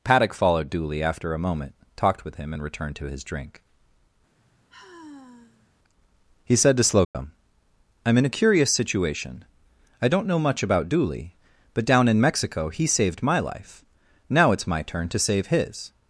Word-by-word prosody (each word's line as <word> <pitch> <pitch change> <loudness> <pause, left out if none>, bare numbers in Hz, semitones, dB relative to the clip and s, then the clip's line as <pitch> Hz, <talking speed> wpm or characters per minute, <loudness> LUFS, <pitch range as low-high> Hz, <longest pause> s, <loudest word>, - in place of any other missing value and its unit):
Paddock 130 -7 +4
followed 80 -5 +1
Dooley 75 -2 -5
after 80 +1 -3
a 80 - -6
moment, 80 -6 -5 0.2
talked - - 0
with - - -12
him 75 +1 -10
and 75 -1 -8
returned 75 -1 -9
to 70 - -11
his 70 -1 -10
drink. - - -11 2.8
He 125 - +2
said 130 +2 +6
to 120 - +4
Slocum: 80 - +2 0.7
"I'm 115 +1 +4
in 130 - +5
a - - 0
curious 175 - +4
situation. 85 - -2 0.6
I 120 - +4
don't 195 - 0
know 175 -2 +1
much 140 -5 0
about 90 -5 0
Dooley, 90 +3 -2 0.4
but 115 -1 -2
down 125 -2 +5
in 110 -1 +4
Mexico 80 -7 0
he 160 - -3
saved 105 - +1
my - - +2
life. - - -10 0.4
Now - - +5
it's - - -3
my 80 - -2
turn 85 +2 -7
to - - -3
save 100 -3 +1
his. - - -3
90 Hz, 165 wpm, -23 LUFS, 80-125 Hz, 2.8 s, said